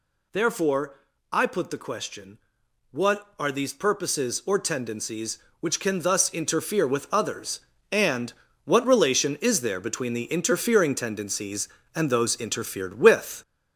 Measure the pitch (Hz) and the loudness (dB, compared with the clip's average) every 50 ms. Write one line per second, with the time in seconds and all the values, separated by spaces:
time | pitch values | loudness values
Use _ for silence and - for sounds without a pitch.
0 | _ _ _ _ _ _ _ 185 226 240 - - 165 147 135 135 143 147 - _ | _ _ _ _ _ _ _ 0 0 0 2 2 2 2 2 0 -2 -4 -10 _
1 | _ _ _ _ _ _ - 196 254 247 - 185 165 - 151 131 - - 123 107 | _ _ _ _ _ _ 0 0 0 0 -2 -6 -4 -4 -6 -8 -8 -10 -10 -8
2 | - - - 104 95 95 104 _ _ _ _ _ _ _ _ _ _ _ - 135 | -10 -12 -12 -16 -18 -18 -20 _ _ _ _ _ _ _ _ _ _ _ -6 0
3 | 185 202 208 202 - _ _ - 147 143 135 139 139 131 - _ - 208 202 202 | 0 0 0 0 -4 _ _ -4 -4 -2 -2 -2 -4 -6 -6 _ 0 0 0 0
4 | 175 - - 151 131 120 113 - - - 202 196 - - 160 135 120 110 110 107 | -2 -4 -2 -2 -2 -2 -2 -4 -2 0 0 0 0 -2 -4 -2 -4 -6 -8 -8
5 | - - 113 110 113 110 - - _ _ _ _ - 170 - - - 196 190 180 | -8 -8 -6 -6 -6 -8 -8 -12 _ _ _ _ -4 -4 -2 0 0 0 0 2
6 | 143 175 190 180 - - - 170 156 - 165 156 - - 214 208 165 127 139 139 | 2 2 2 2 2 0 -2 -4 -2 0 -2 -2 -2 0 2 2 2 2 0 -2
7 | - - - 208 202 143 104 - 107 - - - _ _ _ _ _ _ 190 208 | -2 0 0 0 0 0 -6 -8 -8 -10 -10 -10 _ _ _ _ _ _ 0 2
8 | 208 170 131 123 120 120 - _ _ _ _ _ _ 135 165 226 247 247 262 226 | 2 2 2 -2 -6 -8 -10 _ _ _ _ _ _ 4 4 4 6 6 6 6
9 | 165 135 127 - - 139 143 - - 240 226 160 120 110 95 92 92 117 - - | 6 4 4 2 0 0 -2 0 0 0 0 2 0 -2 -4 -2 -4 -6 -4 -4
10 | 127 120 120 120 120 - 156 175 165 - 180 170 - 240 233 208 175 147 127 - | -4 -4 -4 -4 -4 -4 -4 -2 0 0 0 0 2 4 4 4 4 4 0 -2
11 | 123 113 104 101 104 98 - - 107 98 101 101 - - - _ _ _ _ 165 | -4 -6 -6 -6 -6 -6 -6 -6 -6 -6 -6 -6 -8 -8 -12 _ _ _ _ -4
12 | 160 143 123 117 117 107 - - 120 104 - 120 107 - - 98 92 90 95 110 | 0 2 2 2 2 0 -2 -4 -4 -6 -6 -6 -6 -6 -6 -6 -8 -8 -4 6
13 | 160 220 196 - - - - - - _ _ _ _ _ _ | 6 6 6 6 0 -12 -14 -14 -16 _ _ _ _ _ _